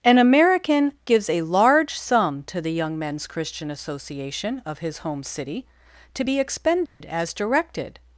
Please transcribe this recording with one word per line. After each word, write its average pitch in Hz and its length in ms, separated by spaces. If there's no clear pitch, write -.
An 247 140
American 294 760
gives 220 240
a 165 140
large 233 540
sum 165 500
to 185 120
the 160 120
Young 160 260
Men's 151 300
Christian 156 420
Association 143 960
of 156 140
his 160 200
home 147 220
city 143 460
to 262 80
be 269 180
expended 320 680
as 170 260
directed. - 680